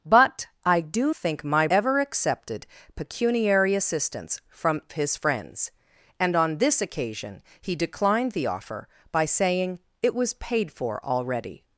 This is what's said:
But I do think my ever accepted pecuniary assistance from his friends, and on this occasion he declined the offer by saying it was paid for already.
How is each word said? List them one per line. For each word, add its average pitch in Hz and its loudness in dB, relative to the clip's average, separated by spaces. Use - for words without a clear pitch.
But 226 6
I 175 4
do 226 -2
think 156 -4
my 151 2
ever 240 4
accepted - -4
pecuniary 202 2
assistance - -4
from 156 -2
his 147 -2
friends, 113 -4
and 180 2
on 160 2
this 254 2
occasion 110 -6
he 185 -4
declined 202 0
the 143 -2
offer 104 -6
by 160 2
saying 180 0
it 240 2
was 240 0
paid 220 -2
for 117 -6
already. 123 -4